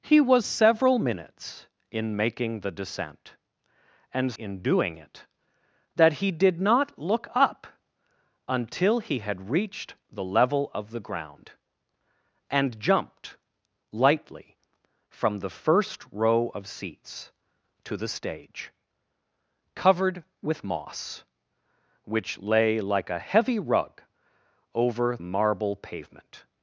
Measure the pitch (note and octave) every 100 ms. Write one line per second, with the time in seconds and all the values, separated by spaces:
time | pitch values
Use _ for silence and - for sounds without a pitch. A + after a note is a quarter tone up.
0 | - D4+ B3+ B3+ - - A3 A3+ C4 B3
1 | C3+ F#2 D#2 _ - - - _ _ A2
2 | A2 G#2 A2+ - A#2 A2 G2 E2+ F#2+ -
3 | D#2 D2 - - _ _ _ _ _ _
4 | _ C3 C3 A2+ G#2+ F#2+ A2 F#3 G2 D#2+
5 | D2+ - - _ _ _ _ _ _ -
6 | D#3+ D3 G3 D#3+ F#3+ E3+ G3 B3 C#4 -
7 | D#3+ A3+ - B3 C#4 - - _ _ _
8 | _ _ _ _ - B2+ A#2 - F#3+ A#3
9 | - C3 G#2 F#2 F#2+ D3 G#3 - - -
10 | _ G#2 F#2 G#2 B2+ C#3+ C#3 - G#2+ A2+
11 | G2+ F2+ D2+ C#2+ - - _ _ _ _
12 | _ _ _ _ _ C#3 C#3 A2 G#2+ F#3+
13 | - _ - - _ _ _ _ _ G#2+
14 | C3 D#3 - D2+ - _ _ _ _ _
15 | _ - A2+ G#2 F#2 - - F3+ G3 -
16 | - G#2 A2+ A#2 A#2+ G#2 G2 - F#2 D2+
17 | - - - _ _ _ _ _ - G2
18 | A2 - F#2+ D#2 D2 - - _ _ _
19 | _ _ _ _ _ _ _ - F#3 F3+
20 | F#3+ F3 - _ E3 D#3 G2 E2 D2+ -
21 | - - _ _ _ _ _ _ _ _
22 | - A2 - - G2+ A2 A2+ A2 G2+ G2+
23 | F#2 F2 - G#3 A#3 A#3 C3 A2 D2 -
24 | _ _ _ _ _ _ _ A#2 B2 A2+
25 | A#2+ A#2+ F2 G2 G#2+ G2 G#2 G2+ - F2
26 | D2+ - _ - _ _